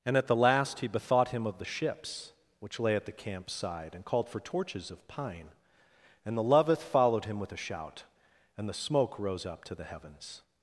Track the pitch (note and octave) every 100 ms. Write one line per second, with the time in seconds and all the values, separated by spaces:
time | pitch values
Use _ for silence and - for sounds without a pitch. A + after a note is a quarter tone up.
0 | C3 C3 B2+ A#2 A#2+ C3+ C#3 - A#2+ G#2+
1 | - B2+ B2 A#2 A2 F#2 - - D#3 -
2 | - - - _ _ _ G#2 - A2+ G#2
3 | - - A2+ F#2+ F#2 - F#2+ E2+ D#2+ F2+
4 | - B2 A2+ G#2+ - F3+ G3 F#2+ - F2+
5 | - - C3+ F2 D#2 _ _ _ _ _
6 | _ _ - A2+ A2 D3 D#3+ D#3 - C#3
7 | B2 A2+ G#2+ G#2 G2 F2+ - F2+ D#2 -
8 | - _ _ _ _ - G#2 - - D3
9 | B2 - G2+ F#2 F#2 D#2+ - E2+ E2 E2
10 | D#2 D2 - - _ _